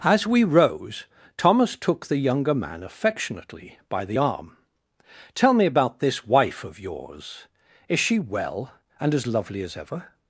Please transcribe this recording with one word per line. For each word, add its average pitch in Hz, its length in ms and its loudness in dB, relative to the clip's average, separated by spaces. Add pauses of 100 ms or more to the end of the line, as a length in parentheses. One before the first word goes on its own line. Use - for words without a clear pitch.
As 208 220 4
we 240 180 4
rose, 127 640 2 (320)
Thomas 220 380 4
took - 320 -2
the 147 100 -2
younger 139 380 0
man 85 260 -4
affectionately - 960 -6 (100)
by 98 160 -4
the 104 160 -2
arm. 104 400 -2 (800)
"Tell 262 220 4
me 214 100 6
about 143 360 2
this - 260 -2
wife 117 360 2
of 78 140 -14
yours. 73 720 -14 (420)
Is 170 100 0
she 226 200 0
well, 98 540 -6 (260)
and 147 140 0
as 127 120 -2
lovely 104 360 -4
as 90 120 -8
ever? 135 380 -12 (180)